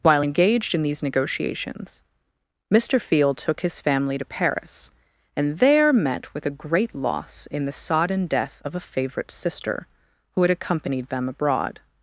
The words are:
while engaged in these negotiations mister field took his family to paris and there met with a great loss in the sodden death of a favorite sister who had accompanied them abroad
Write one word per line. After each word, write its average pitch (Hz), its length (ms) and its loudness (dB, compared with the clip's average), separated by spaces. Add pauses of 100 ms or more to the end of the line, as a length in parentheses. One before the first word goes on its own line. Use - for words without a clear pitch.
while 147 220 4
engaged 180 540 2
in 160 80 0
these 147 200 -2
negotiations - 960 -4 (720)
mister 226 300 4
field 143 400 2
took - 220 -2
his - 200 -4
family 139 380 0
to 135 60 -6
paris - 680 -4 (440)
and 147 220 0
there 294 340 6
met 156 440 0
with 147 100 -8
a 143 60 0
great 165 420 -2
loss 123 560 -4
in 147 160 -4
the 139 80 -4
sodden 180 540 0
death 135 380 -4
of 151 100 -6
a 180 140 -8
favorite - 420 -4
sister - 560 -6 (460)
who 185 100 0
had 175 80 4
accompanied 143 600 -2
them 127 180 -2
abroad 131 520 -2 (240)